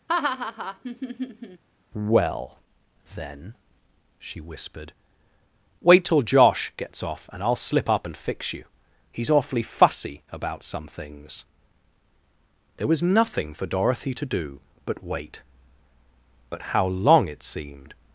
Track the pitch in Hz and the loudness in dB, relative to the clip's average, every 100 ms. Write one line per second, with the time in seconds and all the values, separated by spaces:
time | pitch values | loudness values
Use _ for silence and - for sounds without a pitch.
0 | _ 330 269 254 233 226 190 196 247 233 | _ -2 0 -4 -8 -8 -12 -10 -12 -10
1 | 240 233 254 208 196 180 _ _ _ 107 | -10 -8 -10 -10 -18 -18 _ _ _ -6
2 | 104 110 82 58 60 - _ _ _ _ | 2 4 4 -4 -10 -16 _ _ _ _
3 | - 92 76 71 85 - _ _ _ _ | -16 -12 -10 -10 -14 -16 _ _ _ _
4 | _ _ - - 80 76 - - 78 _ | _ _ -14 -14 -12 -10 -10 -10 -16 _
5 | _ _ _ _ _ _ _ _ 170 185 | _ _ _ _ _ _ _ _ 6 6
6 | - 160 113 135 117 - - - - - | 6 0 4 8 6 6 -8 -8 -8 -6
7 | 85 80 - 90 104 123 - 143 - 107 | -6 -6 -10 -4 -2 0 0 0 2 0
8 | 85 80 - 123 - - - _ _ _ | -2 -8 -8 -6 -6 -8 -12 _ _ _
9 | _ - 120 151 - 123 - - 170 - | _ -6 4 4 4 -4 -4 6 6 6
10 | - 71 _ 80 82 80 - 80 78 - | -2 -8 _ -8 -6 -6 -6 -6 -8 -10
11 | 73 73 73 - - _ _ _ _ _ | -12 -12 -12 -14 -14 _ _ _ _ _
12 | _ _ _ _ _ _ _ - 120 156 | _ _ _ _ _ _ _ -4 0 2
13 | 170 202 226 - 76 76 92 95 107 127 | 4 4 2 -2 -6 -6 -2 0 2 0
14 | 139 127 135 95 76 69 _ _ - - | -4 -6 -4 -4 -4 -10 _ _ -8 -6
15 | 87 80 73 - _ _ _ _ _ _ | -6 -6 -8 -16 _ _ _ _ _ _
16 | _ _ _ _ _ 85 - 110 92 95 | _ _ _ _ _ -10 -2 0 0 2
17 | 113 156 87 73 - 87 71 69 67 - | 4 4 4 -6 -8 -6 -10 -14 -18 -20
18 | _ | _